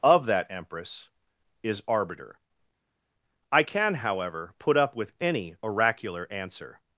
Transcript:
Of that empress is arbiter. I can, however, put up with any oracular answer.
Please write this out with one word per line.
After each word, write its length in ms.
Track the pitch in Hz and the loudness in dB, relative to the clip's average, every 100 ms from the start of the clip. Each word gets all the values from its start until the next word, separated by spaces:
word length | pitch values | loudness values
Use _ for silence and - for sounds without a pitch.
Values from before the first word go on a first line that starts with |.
Of 220 | 135 175 | 8 6
that 220 | 120 95 - | 6 0 0
empress 600 | 92 82 82 87 - - _ _ _ _ _ | -10 -10 -12 -10 -16 -18 _ _ _ _ _
is 220 | 113 101 - | -4 -4 0
arbiter. 500 | 110 90 90 58 - _ _ _ _ _ _ _ _ _ _ _ | 0 0 -6 -16 -20 _ _ _ _ _ _ _ _ _ _ _
I 100 | 143 | 2
can, 340 | 156 202 214 | 2 0 -2
however, 600 | 160 113 95 90 82 85 _ | -2 -2 -2 -4 -6 -12 _
put 180 | - 143 | 2 4
up 180 | 143 117 | 2 -2
with 160 | 104 _ | -8 _
any 360 | 175 156 85 82 | -2 -2 -6 -8
oracular 640 | 110 101 113 110 107 87 90 | -4 2 2 2 -8 -8 -8
answer. 500 | 98 95 - 64 - _ | -8 -10 -12 -16 -20 _